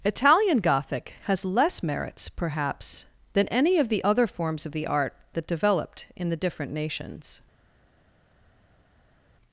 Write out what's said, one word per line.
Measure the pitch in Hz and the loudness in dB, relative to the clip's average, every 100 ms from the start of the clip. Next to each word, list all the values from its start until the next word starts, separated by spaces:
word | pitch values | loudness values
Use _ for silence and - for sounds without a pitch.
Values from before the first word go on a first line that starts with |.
Italian | 202 - 277 349 427 269 | -2 2 6 6 6 4
Gothic | 165 139 - 131 - - | 4 2 0 -8 -8 -10
has | - 190 | -2 -2
less | 185 196 330 - | 0 2 2 2
merits, | 160 143 139 - - | -2 -2 -4 -6 -8
perhaps, | - 165 151 143 - - - - _ _ | -4 -4 -2 -4 -4 -10 -12 -14 _ _
than | 196 202 | -2 0
any | 240 311 359 | 2 4 4
of | 233 | 2
the | 214 | 0
other | 202 214 240 | 2 2 0
forms | - 160 156 | 0 -4 -2
of | 156 | -4
the | 156 - | -4 -2
art | 147 131 - _ | 0 -2 -6 _
that | - - | -8 -4
developed | 165 208 185 - - - - | 0 2 2 -2 -12 -16 -6
in | 175 | -4
the | 160 | -2
different | 180 - 143 | -4 -4 -6
nations. | 151 151 - 85 156 - - _ _ _ _ _ _ _ _ _ _ _ _ _ _ _ _ _ _ _ _ _ | -4 -6 -6 -10 -12 -12 -14 _ _ _ _ _ _ _ _ _ _ _ _ _ _ _ _ _ _ _ _ _